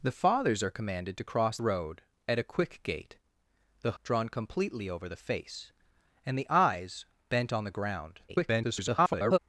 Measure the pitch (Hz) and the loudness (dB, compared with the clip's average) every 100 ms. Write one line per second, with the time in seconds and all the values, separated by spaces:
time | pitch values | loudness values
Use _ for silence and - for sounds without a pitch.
0 | 131 - 180 247 214 104 98 - 107 90 | -2 2 2 4 2 2 -2 -2 -4 -4
1 | 90 92 - 117 113 110 117 92 80 82 | -6 -8 -2 2 2 2 0 0 -2 -10
2 | _ _ - 117 - - 170 - - - | _ _ -2 -2 0 0 -2 -2 -6 -6
3 | - - _ _ _ _ _ _ 120 - | -8 -20 _ _ _ _ _ _ -4 -4
4 | - 117 113 - 110 - 196 117 98 87 | -2 -2 -2 -4 -4 -2 -2 -2 -6 -6
5 | 90 82 - 101 - - - _ _ _ | -8 -10 -4 -4 -4 -14 -16 _ _ _
6 | _ _ - 131 135 165 175 92 92 - | _ _ -6 -4 2 4 4 2 -8 -12
7 | - _ _ 123 120 113 104 101 101 92 | -18 _ _ 0 2 -2 -2 -4 -2 -4
8 | 78 - - - 170 113 117 107 98 120 | -8 -16 -4 -2 2 2 2 -2 0 4
9 | 175 180 - 185 | 4 4 4 4